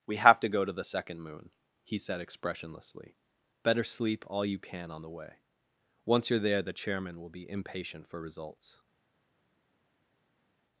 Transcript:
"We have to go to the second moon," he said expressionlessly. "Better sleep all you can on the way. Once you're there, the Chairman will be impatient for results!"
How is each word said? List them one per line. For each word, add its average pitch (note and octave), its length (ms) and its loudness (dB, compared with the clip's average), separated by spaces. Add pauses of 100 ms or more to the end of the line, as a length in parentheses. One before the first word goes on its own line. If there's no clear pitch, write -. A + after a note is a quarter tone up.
"We G#2+ 120 -2
have A#2 240 12
to A2+ 80 0
go G2 160 2
to F#2+ 80 -4
the F2+ 120 -6
second F2 380 -6
moon," D#2+ 300 -12 (320)
he G#2+ 160 -4
said F2+ 220 -4
expressionlessly. - 920 -8 (480)
"Better A#2 200 4
sleep A2 440 -2
all G2+ 180 -2
you G2 140 -2
can F2 320 -12
on D#2+ 120 -10
the D#2+ 60 -12
way. D#2 260 -14 (720)
Once A#2 260 4
you're A#2 80 6
there, G2+ 240 2
the F2+ 100 -6
Chairman F#2+ 460 -4
will E2+ 100 -12
be F2+ 200 -14
impatient - 580 -8
for E2+ 140 -10
results!" D#2+ 600 -12 (2000)